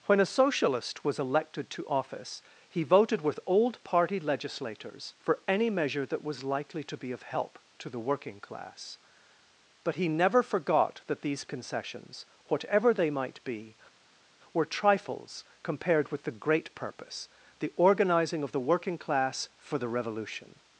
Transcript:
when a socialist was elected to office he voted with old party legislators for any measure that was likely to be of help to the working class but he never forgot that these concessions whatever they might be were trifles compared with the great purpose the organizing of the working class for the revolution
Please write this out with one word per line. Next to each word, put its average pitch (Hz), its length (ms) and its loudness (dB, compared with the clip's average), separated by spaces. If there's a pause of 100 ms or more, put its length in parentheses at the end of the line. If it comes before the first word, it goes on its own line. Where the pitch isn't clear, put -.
when 202 140 6
a 196 60 6
socialist 196 800 0
was 147 140 0
elected 147 520 -2
to - 160 -8
office 127 540 -4 (300)
he 165 120 -2
voted 196 380 6
with 151 240 0
old 220 380 2
party 180 360 2
legislators 127 1040 -6
for - 240 2
any 214 240 2
measure 143 340 0
that 147 180 -4
was 143 200 -6
likely 139 400 -4
to 147 140 -10
be 123 140 -8
of 120 120 -8
help - 340 -6 (220)
to - 100 -12
the 120 100 -8
working 117 400 -4
class - 600 -14 (840)
but 165 120 -2
he 170 120 0
never 180 360 4
forgot 151 640 2
that - 160 -4
these 143 200 -4
concessions - 840 -10 (180)
whatever 208 480 2
they 175 160 2
might 139 340 -4
be 110 320 -8 (800)
were 160 100 2
trifles - 800 0 (160)
compared 156 500 0
with 147 120 -6
the 151 80 -4
great 156 420 -2
purpose - 560 -12 (300)
the 151 180 -4
organizing 175 680 4
of 135 100 -6
the 139 80 0
working 170 360 0
class 135 520 -2 (100)
for - 180 -6
the 120 120 -2
revolution 110 680 -6 (240)